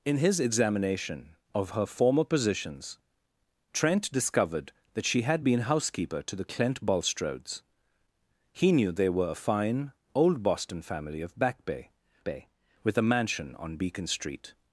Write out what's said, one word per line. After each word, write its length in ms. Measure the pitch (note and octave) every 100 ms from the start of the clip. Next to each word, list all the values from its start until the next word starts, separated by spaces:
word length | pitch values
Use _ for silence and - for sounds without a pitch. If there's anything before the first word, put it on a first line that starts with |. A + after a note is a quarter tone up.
In 140 | C#3+ C#3+
his 220 | E3+ F#3
examination 960 | B2 A2+ A2 G#2 G2 F#2+ - D2 C#2+ - _
of 180 | G#2 F#2+
her 140 | A2
former 380 | G2+ - B2 C#3+
positions 760 | D#3+ D#3 A2 F#2+ - C#2 - - _ _ _ _ _ _ _
Trent 400 | - D#3 G3 -
discovered 600 | C3 - - F2+ D#2+ C#2 _ _
that 100 | -
she 160 | - B2
had 240 | A#2 D#3+
been 180 | A#2+ A#2+
housekeeper 600 | A2+ D#3 - - E2+ D#2
to 160 | - F#2+
the 80 | F#2
Clent 380 | - B2 C3
Bulstrodes. 800 | G#2+ F#2 - - D#2 B1+ - - _ _ _ _ _ _ _ _ _
He 180 | - F3+
knew 220 | E3 G2
they 160 | F2 F#2+
were 200 | F2+ F2
a 60 | D2+
fine, 560 | - G#2 G#2 B2+ C#3+ _ _ C3+
old 260 | E3+ D3+
Boston 400 | G2+ F2+ - F2
family 380 | - D#2+ D2+ D#2
of 180 | E2+ -
Back 280 | B2+ B2 -
Bay 260 | C2 - _ _ _
Bay, 240 | - C2+ _ _ _ _
with 140 | A2+ G#2
a 40 |
mansion 540 | A2+ B2 A2 - D2 -
on 200 | E2 D#2+
Beacon 280 | F#2 G2+ F2
street. 480 | - D#2 C2+ - _ _